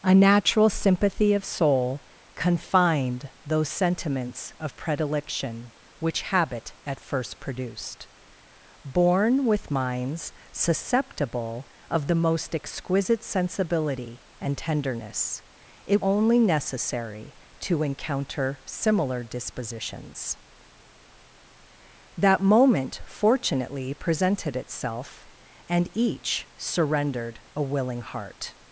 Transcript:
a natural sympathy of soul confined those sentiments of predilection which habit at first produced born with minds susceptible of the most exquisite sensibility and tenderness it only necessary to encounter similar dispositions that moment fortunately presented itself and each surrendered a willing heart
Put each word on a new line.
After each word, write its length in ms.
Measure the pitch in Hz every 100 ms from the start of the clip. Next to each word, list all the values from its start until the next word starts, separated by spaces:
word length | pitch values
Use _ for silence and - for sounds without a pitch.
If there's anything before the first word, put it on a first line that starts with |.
a 120 | 190
natural 540 | 190 196 208 - 220 214
sympathy 640 | - 202 185 202 - 208
of 140 | 202
soul 560 | - - 156 131 123 139 - - -
confined 960 | - 175 175 - 185 180 156 127 123 139 -
those 240 | 143 156 156
sentiments 800 | - 180 175 156 135 123 - - -
of 160 | 156
predilection 1000 | - - 147 151 151 - - 127 113 120 - - -
which 220 | 165 -
habit 520 | - 190 147 120 - - -
at 120 | 139
first 400 | - 135 123 -
produced 680 | - 120 123 113 - - - - - - - - - -
born 600 | 139 180 175 180 220 262
with 240 | 254 208 -
minds 640 | 139 127 123 127 165 - - -
susceptible 1160 | - - 156 - 247 - - 131 123 113 117 - - -
of 160 | 160 147
the 80 |
most 400 | 165 165 165 -
exquisite 680 | 160 - - - 190 190 226
sensibility 1000 | - 190 180 - 170 165 151 127 117 120 - -
and 160 | 143 139
tenderness 840 | - 151 135 117 107 - - - - - - -
it 180 | - 202
only 360 | 190 202 220 240
necessary 960 | 220 156 - 123 - 123 113 107 127 - - -
to 200 | - 160
encounter 760 | 147 139 - 139 139 - 135 139
similar 580 | - - 220 208 135 123
dispositions 1120 | 120 123 - - 113 113 - - 123 - - - - - - - - - - - - - - - - - - - -
that 280 | - 196 190
moment 580 | 196 214 269 160 147 - -
fortunately 880 | - 208 262 - 135 127 139 131
presented 600 | 139 - 160 185 202 147
itself 680 | 123 - - 123 117 135 - - - - - -
and 220 | 175 175
each 520 | 214 233 156 - - - -
surrendered 800 | - - 151 147 147 123 117 113 -
a 80 | -
willing 380 | 139 139 127 120
heart 520 | 113 123 101 - - - -